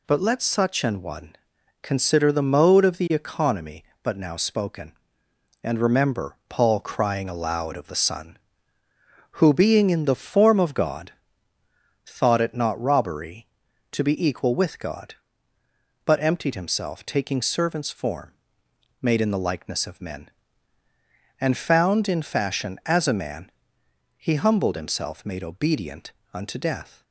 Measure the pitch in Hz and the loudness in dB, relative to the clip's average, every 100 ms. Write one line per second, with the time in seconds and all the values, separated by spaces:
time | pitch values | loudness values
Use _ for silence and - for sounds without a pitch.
0 | - 147 196 254 - - 190 - 117 101 | 0 0 2 -2 -2 0 -2 0 -2 -2
1 | 87 76 78 - _ _ _ _ - 135 | -6 -10 -12 -20 _ _ _ _ -4 -2
2 | - 151 147 147 139 139 170 190 190 175 | 2 4 4 2 2 4 6 6 4 0
3 | 175 156 - - 151 101 80 78 _ _ | -2 -2 -4 -2 -2 -2 -6 -14 _ _
4 | 123 98 92 85 - 110 101 - 78 _ | -6 -4 -8 -6 -6 -4 -6 -8 -16 _
5 | _ _ _ _ _ _ 117 117 117 123 | _ _ _ _ _ _ -6 0 2 4
6 | 139 113 71 _ _ - 117 107 - - | 2 -2 -8 _ _ 2 2 2 -2 -2
7 | 104 98 95 87 82 85 82 82 - 87 | -2 -2 -4 -4 -4 -2 -4 -8 -8 -4
8 | - 80 80 - _ _ _ _ _ _ | -4 -4 -12 -20 _ _ _ _ _ _
9 | _ - _ - 160 139 214 220 202 170 | _ -20 _ 4 6 6 6 6 4 2
10 | 143 131 - 202 220 208 170 131 80 71 | 2 0 2 6 6 6 2 0 -2 -4
11 | 85 _ _ _ _ _ _ _ _ _ | -14 _ _ _ _ _ _ _ _ _
12 | - - 127 117 117 120 117 101 123 143 | -20 0 4 4 2 0 -2 0 0 2
13 | 107 76 82 98 _ _ _ _ _ - | 0 -6 -10 -14 _ _ _ _ _ -2
14 | 139 160 165 123 127 131 185 - 82 80 | 0 2 0 0 -2 0 -2 -2 -8 -8
15 | - - _ _ _ _ _ _ _ _ | -14 -20 _ _ _ _ _ _ _ _
16 | - 156 156 170 147 110 85 - 80 78 | 0 2 2 0 -4 -6 -6 -6 -6 -10
17 | - 143 - 135 - - 170 156 143 - | -4 -4 -2 -4 -2 -2 -2 -4 -10 -6
18 | 120 76 71 _ _ _ _ _ _ _ | -6 -6 -12 _ _ _ _ _ _ _
19 | 123 113 107 98 92 90 - 87 - - | 0 2 2 0 -2 -4 -6 -8 -8 -10
20 | 87 71 78 _ _ _ _ _ _ _ | -10 -10 -14 _ _ _ _ _ _ _
21 | _ _ _ _ 135 123 - 165 175 214 | _ _ _ _ -2 -2 2 4 4 2
22 | 202 170 151 120 101 - 98 92 - 170 | 0 -2 -2 -2 -2 -4 -6 -8 0 0
23 | 151 107 76 76 92 _ _ _ _ _ | 2 0 -4 -8 -14 _ _ _ _ _
24 | _ _ - 151 202 220 120 82 76 - | _ _ -2 2 2 4 2 -2 -6 -6
25 | 76 76 104 92 85 87 156 139 80 73 | -6 -8 -8 -6 -8 -2 0 0 -4 -10
26 | - _ _ 101 101 139 165 104 - - | -16 _ _ -10 -8 -6 -6 -6 -12 -20
27 | _ | _